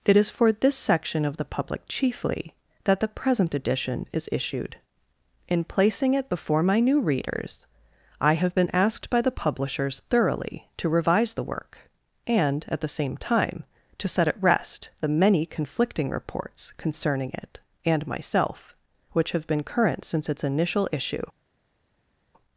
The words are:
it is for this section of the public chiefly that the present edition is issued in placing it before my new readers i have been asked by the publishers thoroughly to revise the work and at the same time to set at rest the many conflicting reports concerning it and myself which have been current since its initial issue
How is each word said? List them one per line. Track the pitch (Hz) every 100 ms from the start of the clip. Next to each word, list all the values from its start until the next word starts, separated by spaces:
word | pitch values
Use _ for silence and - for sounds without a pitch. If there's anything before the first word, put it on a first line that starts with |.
it | - 202
is | 208
for | - 226
this | 214 269
section | - - 165 - 156
of | 147 139
the |
public | 147 - - - -
chiefly | - 254 - - - - _ _ _
that | - 196
the | 214
present | - 262 254 175
edition | 139 127 131 - 127 -
is | - -
issued | 123 - 131 - - _ _ _ _ _ _ _
in | 175
placing | 165 - 208 - 262
it | 269 262
before | 175 - 156
my | 180 208
new | 240 294
readers | 185 135 - - - - - _ _ _ _ _
i | 147
have | 156 180
been | 185 180
asked | 180 208 - -
by | 240
the | 240
publishers | 254 156 143 135 - 139 131 _
thoroughly | 240 185 127 - - _ -
to | 165
revise | 165 165 180 233
the | -
work | - - - - - _ _ _ -
and | 233 147 143 -
at | 156
the | 156
same | - 139 131
time | - 233 123 - - _ _ -
to | 190
set | - 160
at | -
rest | 185 - - - - _
the | 147
many | 151 196 175
conflicting | 165 - 147 - 233 - 135
reports | - - - - - - -
concerning | 160 - 156 135 131
it | - - - _ _
and | 170 156 147
myself | - - 202 - - - _ _ _ _
which | 165 160
have | 165 -
been | 151
current | 147 - 208 -
since | - 160 147
its | 143
initial | 143 139 175 202 202
issue | 135 - - - _ _ _ _ _ _ _ _ _ _ _ _